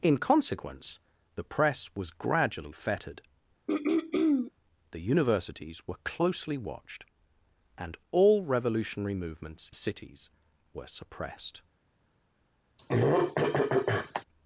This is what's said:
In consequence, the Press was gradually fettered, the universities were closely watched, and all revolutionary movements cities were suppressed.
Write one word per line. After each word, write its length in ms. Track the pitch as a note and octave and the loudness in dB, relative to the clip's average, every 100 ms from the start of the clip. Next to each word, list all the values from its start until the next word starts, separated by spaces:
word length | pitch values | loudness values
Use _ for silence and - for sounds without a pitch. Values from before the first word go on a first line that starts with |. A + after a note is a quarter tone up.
In 160 | F3 C3+ | 4 4
consequence, 800 | - D4+ - F#2+ C#2+ C2+ - - _ _ _ | 6 4 4 -4 -8 -12 -14 -14 _ _ _
the 80 | - | -12
Press 480 | - - D3+ C3+ - | -6 2 2 2 -8
was 140 | G2+ F2 | -8 -8
gradually 640 | - - D#3+ B2+ - D2 | -6 0 2 2 -2 -12
fettered, 500 | D2+ - G2+ - D#2 _ _ _ _ - D4 D4 E4 - D4 D#4+ C4+ A#3+ _ _ _ _ | -8 -4 -4 -6 -14 _ _ _ _ -4 -2 2 0 0 2 4 2 0 _ _ _ _
the 80 | E2+ | -8
universities 840 | F2+ D#3 C3 G#2 - - D#2+ E2 - | 0 2 4 2 0 -10 -12 -12 -10
were 120 | F2+ | -8
closely 540 | - - F3 F3+ - C#3+ | -8 0 0 0 -6 -6
watched, 480 | G2 B1+ - - - _ _ _ _ _ _ - | -6 -10 -14 -18 -18 _ _ _ _ _ _ -12
and 180 | E2+ D#2+ _ | -10 -10 _
all 320 | E3+ G3+ G#3+ | 6 8 6
revolutionary 680 | E3+ B2 B2 A2+ G#2+ - G2+ | 4 2 2 0 -2 -4 -2
movements 580 | G2 E2+ D#2 D#2+ D#2+ - | -2 -4 -8 -12 -12 -10
cities 560 | - - - - D2 - _ _ _ _ | -4 -4 -6 -12 -18 -20 _ _ _ _
were 140 | - C2 | -14 -10
suppressed. 760 | - - - C#2+ - - - _ _ _ _ _ _ _ _ _ _ _ - - A#2 B2+ D#4+ F4 - - - - - - - - - - _ | -12 -12 -10 -10 -8 -14 -16 _ _ _ _ _ _ _ _ _ _ _ -20 -2 2 4 4 2 2 0 2 2 2 2 -2 -2 -10 -10 _